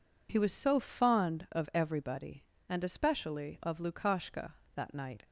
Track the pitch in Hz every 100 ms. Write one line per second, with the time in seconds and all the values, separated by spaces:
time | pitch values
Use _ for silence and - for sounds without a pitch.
0 | _ _ - 220 202 - 277 277 - -
1 | 247 226 175 160 175 165 151 170 156 151
2 | 135 135 147 139 _ _ - 180 180 -
3 | 302 302 160 147 147 156 170 165 170 -
4 | 202 185 - - - - - - - 143
5 | 135 110 -